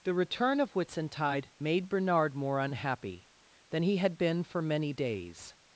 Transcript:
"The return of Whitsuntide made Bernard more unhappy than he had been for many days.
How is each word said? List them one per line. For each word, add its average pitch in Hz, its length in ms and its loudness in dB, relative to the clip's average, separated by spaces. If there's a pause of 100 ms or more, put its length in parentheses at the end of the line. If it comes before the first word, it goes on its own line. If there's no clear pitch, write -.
"The 185 100 0
return 240 460 2
of 269 120 2
Whitsuntide 147 760 -2 (100)
made 170 280 0
Bernard 175 460 2
more 139 260 -2
unhappy 127 720 -4 (400)
than 160 140 0
he 196 140 2
had 180 200 0
been 170 260 0
for 170 180 -4
many 151 320 0
days. 104 600 -6 (220)